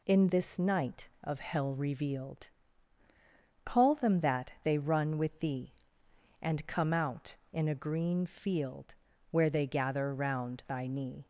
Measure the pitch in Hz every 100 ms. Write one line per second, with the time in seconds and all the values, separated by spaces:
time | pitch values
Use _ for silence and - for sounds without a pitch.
0 | - 190 190 180 - - 185 190 127 -
1 | - _ - 139 - 156 139 135 143 135
2 | 143 135 135 - - _ _ _ _ _
3 | _ _ _ _ _ _ - 240 262 302
4 | 226 180 151 127 - - 160 151 143 156
5 | 151 156 156 - 160 135 123 _ _ _
6 | _ _ _ _ 160 156 - - 156 165
7 | 151 - - - _ 165 156 143 151 160
8 | 170 180 180 - 202 175 135 139 - -
9 | _ _ _ 165 160 147 139 143 131 135
10 | 139 135 139 131 123 127 - 131 131 135
11 | 131 143